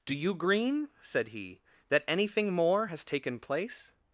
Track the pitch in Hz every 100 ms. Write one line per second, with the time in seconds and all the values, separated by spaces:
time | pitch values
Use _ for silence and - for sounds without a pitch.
0 | - 143 170 180 175 202 247 294 294 _
1 | - 127 110 110 92 - _ _ _ 147
2 | - 170 208 214 208 175 170 196 220 160
3 | - 143 135 120 - 143 226 - - _
4 | _